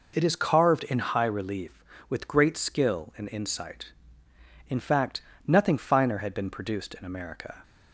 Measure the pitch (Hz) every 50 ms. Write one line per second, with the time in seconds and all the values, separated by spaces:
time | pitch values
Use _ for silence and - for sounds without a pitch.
0 | _ _ - 165 165 170 156 - - - - 156 170 170 160 - - - 131 123
1 | - - - 120 117 117 104 104 95 95 101 95 87 80 - _ _ _ - -
2 | - _ 131 - - - - 147 147 160 156 - - - - - 139 120 98 82
3 | 78 - _ - 104 101 110 107 107 98 - - 90 80 - - - - - _
4 | - - - - _ _ _ _ - - - - - - 135 123 - - 147 143
5 | 131 131 - - - - - - - - 156 - - - 156 120 - - 139 135
6 | 135 123 107 95 101 104 92 - 98 92 - - 98 104 110 98 - - - -
7 | 95 90 92 92 90 82 78 _ - - - - - _ _ _ _ _